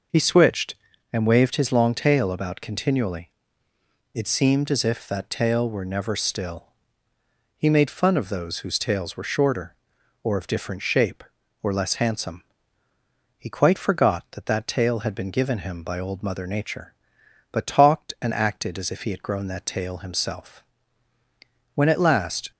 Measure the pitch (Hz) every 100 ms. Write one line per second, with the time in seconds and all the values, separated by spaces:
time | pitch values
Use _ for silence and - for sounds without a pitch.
0 | _ 160 - 180 160 - - - _ _
1 | _ 117 110 120 127 - 135 123 117 117
2 | 147 143 98 92 92 95 - 101 - 135
3 | 107 85 85 _ _ _ _ _ _ _
4 | _ 117 107 - 135 139 143 139 117 117
5 | - 101 - - 117 117 120 104 92 98
6 | 101 101 - - 90 85 _ _ _ _
7 | _ _ _ _ _ _ 156 151 143 -
8 | 185 175 95 95 85 82 95 - - 101
9 | 85 - - - 143 107 85 _ _ _
10 | _ _ 113 101 - 104 - 92 - 135
11 | 104 - - _ _ _ 104 98 92 -
12 | 117 110 - 82 _ _ _ _ _ _
13 | _ _ _ _ 117 - 151 190 - 170
14 | 117 85 _ - - 110 - - 117 117
15 | 110 98 95 131 131 113 95 87 85 90
16 | 92 95 101 92 92 104 - - - _
17 | _ _ _ _ _ 110 - - 143 156
18 | - - 120 110 107 - 101 90 90 95
19 | 113 92 - 98 98 95 - 104 90 90
20 | 92 87 - 90 - - _ _ _ _
21 | _ _ _ _ _ _ _ - 147 156
22 | 170 123 85 - -